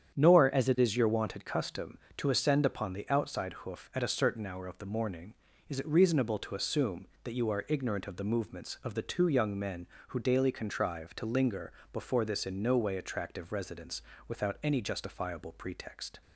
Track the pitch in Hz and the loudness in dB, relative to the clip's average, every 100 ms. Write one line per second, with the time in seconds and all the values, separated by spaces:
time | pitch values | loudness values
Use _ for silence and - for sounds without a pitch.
0 | _ - 156 175 135 135 120 127 120 110 | _ 6 8 10 8 4 4 4 4 4
1 | 110 110 107 101 - - - - 85 - | 2 2 0 -4 -6 -6 -4 -8 -10 -12
2 | - - 143 123 - 143 143 - 101 92 | -18 -4 0 2 4 4 2 0 -6 -6
3 | - 139 - - 95 - - 90 - 131 | 0 0 0 -4 -6 -8 -10 -12 -8 -4
4 | 120 - 127 113 101 92 92 - 98 110 | -4 2 0 0 -8 -6 -8 -8 -4 -2
5 | 110 85 92 - _ _ _ 135 156 156 | -2 -6 -12 -20 _ _ _ -6 2 6
6 | 185 156 110 107 - 98 - 151 120 87 | 6 4 2 -2 -4 -6 -2 0 0 -2
7 | 98 _ - 120 117 101 - 151 123 101 | -10 _ -8 -2 0 0 -2 -2 0 -2
8 | 101 90 101 117 107 117 - - 120 104 | -4 -4 0 0 -2 -8 -12 -8 -6 -6
9 | - - 180 131 107 101 101 87 87 - | -4 0 2 4 2 0 -2 -4 -10 -18
10 | - 127 117 127 131 - 107 - 95 82 | -8 -2 2 4 2 -2 -6 -2 -2 -2
11 | 80 - 113 127 131 98 82 - - 110 | -10 -8 -2 2 2 0 -8 -14 -10 -10
12 | - 127 110 101 98 95 113 127 107 95 | -2 0 0 -2 -4 -2 2 2 2 -2
13 | - - 87 - 87 104 92 85 82 - | -4 -6 -6 -8 -6 -6 -6 -10 -10 -12
14 | - - - 117 104 - 151 143 104 95 | -14 -20 -10 -4 -4 -2 -2 0 -2 -6
15 | 95 - 90 85 82 - 98 87 - - | -8 -6 -6 -6 -10 -10 -10 -10 -14 -14
16 | - - _ | -14 -14 _